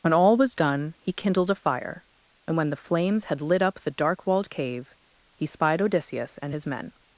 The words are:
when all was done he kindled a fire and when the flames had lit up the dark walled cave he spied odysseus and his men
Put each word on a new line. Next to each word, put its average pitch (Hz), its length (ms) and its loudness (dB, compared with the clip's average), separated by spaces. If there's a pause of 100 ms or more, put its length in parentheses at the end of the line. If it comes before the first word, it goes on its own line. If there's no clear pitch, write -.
when 165 120 2
all 180 220 6
was 262 200 2
done 147 440 0
he 185 140 -4
kindled 185 380 0
a 196 40 2
fire - 500 -4 (420)
and 160 100 0
when 151 140 0
the 147 100 -8
flames 185 440 0
had 143 140 -4
lit 165 220 2
up 190 180 0
the - 120 -6
dark 156 340 -2
walled 190 240 0
cave 127 460 -8 (400)
he 156 100 -2
spied 156 360 0
odysseus 170 580 -2
and 143 140 -6
his 147 140 -8
men 127 280 -6 (240)